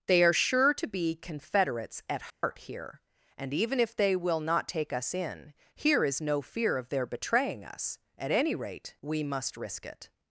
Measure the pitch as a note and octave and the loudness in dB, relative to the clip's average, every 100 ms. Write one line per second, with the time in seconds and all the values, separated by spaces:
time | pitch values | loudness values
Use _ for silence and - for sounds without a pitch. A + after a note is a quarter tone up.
0 | - F3+ F3 D#3+ - B3+ C#4 C#4+ A#3 G3 | 6 8 8 6 2 4 4 2 -4 -2
1 | E3 D#3+ - D3+ - G3+ E3+ A#2 A2 - | -2 -2 -8 -10 0 2 2 0 -6 -10
2 | - C#3+ - _ - - - G#2+ D#2+ - | -6 -6 -6 _ -4 -4 -12 -10 -10 -14
3 | _ _ _ - C3+ D3 A3 B3+ A#3 - | _ _ _ -10 -4 0 0 2 0 2
4 | G3+ F#3 F3 E3 D#3 E3 - D#3+ D3+ B2+ | 2 2 2 0 2 0 0 -4 -2 -2
5 | - F#3 D#3+ E2+ D2 - _ - D4 C#4+ | -2 -4 -4 -6 -14 -20 _ -4 2 4
6 | D3 C3+ D3+ D3 - A3+ A3+ C3+ A#2+ C3+ | 2 0 0 -2 -2 -2 0 0 -2 -2
7 | B2 A#2+ - A#3+ C4 A#2 F2 - - - | -2 -4 0 0 0 -6 -10 -8 -8 -8
8 | _ _ C3+ F#3+ D#4 E3 G#2+ F#2 - _ | _ _ 0 2 2 -2 -6 -8 -14 _
9 | D3 D#3 D3 C3+ - - G#2+ - - - | -4 -2 -2 -4 -6 -6 -8 -8 -12 -14
10 | - _ _ | -20 _ _